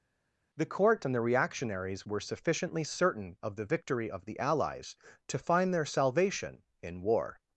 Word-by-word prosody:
The 160 Hz, +1 st, -1 dB
Court 220 Hz, +3 st, +4 dB
and 130 Hz, -2 st, -1 dB
the 120 Hz, -, +2 dB
reactionaries 105 Hz, -, 0 dB
were 105 Hz, 0 st, -4 dB
sufficiently 160 Hz, -, -2 dB
certain 105 Hz, -, 0 dB
of 110 Hz, -2 st, -6 dB
the 110 Hz, -, -6 dB
victory 125 Hz, -8 st, -2 dB
of 95 Hz, 0 st, -10 dB
the 110 Hz, -, -10 dB
Allies -, -, -1 dB, 0.3 s
to 140 Hz, -, -2 dB
find 175 Hz, +6 st, +3 dB
their 160 Hz, -4 st, +1 dB
salvation 140 Hz, -, +1 dB, 0.2 s
in 90 Hz, +1 st, -10 dB
war. -, -, 0 dB
130 Hz, 160 wpm, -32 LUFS, 105-170 Hz, 0.3 s, Court